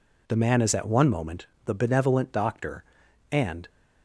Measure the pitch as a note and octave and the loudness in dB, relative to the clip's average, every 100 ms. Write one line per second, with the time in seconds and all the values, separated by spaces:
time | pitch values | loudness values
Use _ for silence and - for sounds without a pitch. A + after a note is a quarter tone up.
0 | _ _ _ A2 A#2 B2 A2 G2 G#2 A2+ | _ _ _ 0 2 2 2 -2 0 4
1 | D3 F2 D#2+ F2 - _ - G2+ A#2+ B2+ | 4 2 -6 -10 -16 _ -8 -2 0 2
2 | C3+ C3 B2 G#2 G#2+ - - - _ _ | 2 0 0 -2 -2 -4 -12 -12 _ _
3 | _ _ _ D3 G#2 E2 F2 _ _ _ | _ _ _ -2 -2 -6 -14 _ _ _